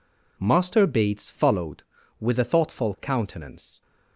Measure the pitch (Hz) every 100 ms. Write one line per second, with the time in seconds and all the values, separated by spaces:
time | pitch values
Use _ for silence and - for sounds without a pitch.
0 | _ _ _ _ 101 151 180 220 196 120
1 | 104 101 - - 147 98 82 71 _ _
2 | _ _ 110 123 120 139 160 - 110 98
3 | - 131 104 87 71 - - - _ _
4 | _